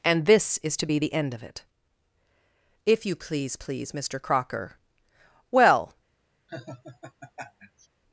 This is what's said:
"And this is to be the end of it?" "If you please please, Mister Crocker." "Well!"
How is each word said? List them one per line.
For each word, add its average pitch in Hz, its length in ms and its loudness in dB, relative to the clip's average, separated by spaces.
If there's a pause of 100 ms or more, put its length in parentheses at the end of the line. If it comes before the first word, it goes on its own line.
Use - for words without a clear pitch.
"And 170 220 2
this 208 380 4
is 151 140 -4
to 160 100 -4
be 151 140 0
the 147 140 -2
end 143 220 -2
of 117 100 -12
it?" - 220 -18 (1200)
"If 220 220 2
you 180 80 -2
please 139 420 -6
please, 127 380 -8
Mister 139 240 -8
Crocker." 123 580 -4 (720)
"Well!" 175 460 6 (2250)